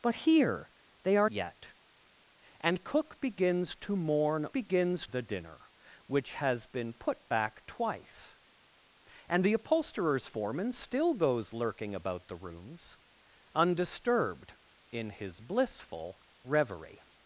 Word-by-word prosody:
But 235 -1 +2
here 320 +1 +4 0.3
they 195 +2 +5
are 210 +1 +6
yet; - - -7 0.9
and 170 +2 +2
Cook 305 +2 -1
begins 180 -8 +1
to 205 -1 -3
mourn 150 -2 +2
begins 180 - +1
the 125 - -4
dinner, 90 -8 -9 0.4
which 140 0 0
has 130 -5 0
been 120 -2 -5
put 120 - -4
back 110 -1 0
twice, - - -6 0.9
and 175 +2 +3
the 200 +3 +5
upholsterer's 225 - +1
foreman 115 - -3
still 265 +7 +1
goes 120 - +1
lurking 110 -3 -3
about 90 0 -5
the - - -9
rooms, 90 - -14 0.6
undisturbed 180 +8 +2 0.3
in 115 -2 -5
his 100 -2 -11
blissful 190 - -3 0.2
reverie! 150 +2 -1
150 Hz, 120 wpm, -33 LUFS, -, 0.9 s, are